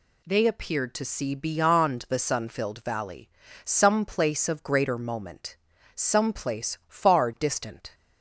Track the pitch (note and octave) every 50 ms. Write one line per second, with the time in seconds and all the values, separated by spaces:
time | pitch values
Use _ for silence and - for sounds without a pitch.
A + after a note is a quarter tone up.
0 | _ _ _ _ _ D#3+ F#3 G#3 A3+ A3+ A3 - - - E3 C#3+ C3 A#2+ _ -
1 | C#3+ - - - C#3+ C#3 C#3 C#3 - D#3+ D#3 D#3 D#3+ D#3+ E3+ E3+ D#3+ D3 B2+ A#2+
2 | - _ B2+ B2+ - - C3+ A#2+ A2+ A2 - - A2+ G#2 G#2+ A2+ _ B2 A2+ G#2+
3 | G#2+ F#2+ F2 C2 - _ _ _ - - - - - - - - G3+ G3+ G#3 G#3+
4 | G#3 - - - E3 D#3 D3+ - - - D#3+ D3+ _ - C#3 C3+ C#3 C3+ B2 A#2+
5 | A#2+ A#2 A#2 A2+ G2 F2+ D#2+ - - - - _ _ _ _ _ _ _ _ -
6 | - - - G#3+ A3 A3 G#3 - - C3+ A2 G#2+ A#2 - - _ _ _ - -
7 | - G3 F3+ D#3+ B2+ A#2+ A2+ _ - D3 - - - G#2+ - - - - - _
8 | _ _ _ _